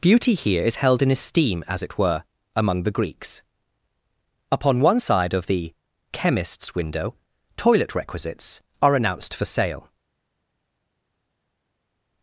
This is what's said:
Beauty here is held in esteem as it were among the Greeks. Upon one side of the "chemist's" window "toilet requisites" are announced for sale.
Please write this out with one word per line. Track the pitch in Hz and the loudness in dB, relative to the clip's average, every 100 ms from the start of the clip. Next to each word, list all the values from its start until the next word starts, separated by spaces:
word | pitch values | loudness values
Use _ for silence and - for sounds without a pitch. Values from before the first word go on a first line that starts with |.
Beauty | 175 233 254 | 6 4 4
here | 202 107 87 | 0 0 0
is | 98 113 | 0 2
held | 135 127 | 2 4
in | 135 | 2
esteem | 131 - 175 139 85 78 | 2 2 2 2 -2 -4
as | 90 | -6
it | 90 - | -6 -2
were | 92 80 - _ _ | 0 0 -6 _ _
among | - 107 90 | -2 0 0
the | 92 101 | -2 -2
Greeks. | 92 - - - _ _ _ _ _ _ _ _ _ _ _ | -4 -6 -8 -8 _ _ _ _ _ _ _ _ _ _ _
Upon | 139 143 123 | 0 2 4
one | 147 233 | 4 4
side | - 98 90 | 2 2 2
of | 95 - | -2 -2
the | 92 82 _ _ _ _ | -4 -4 _ _ _ _
"chemist's" | - 185 113 85 - - | -4 -2 -2 -2 -6 -6
window | 90 80 78 95 - _ _ _ - | -6 -6 -6 -8 -10 _ _ _ 0
"toilet | 233 226 - - | 2 2 0 -4
requisites" | - 87 - - - - _ _ | -6 -8 -8 -4 -4 -4 _ _
are | 143 | 2
announced | 139 107 90 - | 2 0 -2 -4
for | - | -4
sale. | 107 - 95 69 - _ _ _ _ _ _ _ _ _ _ _ _ _ _ _ _ _ _ _ _ _ _ _ | -2 0 -2 -4 -14 _ _ _ _ _ _ _ _ _ _ _ _ _ _ _ _ _ _ _ _ _ _ _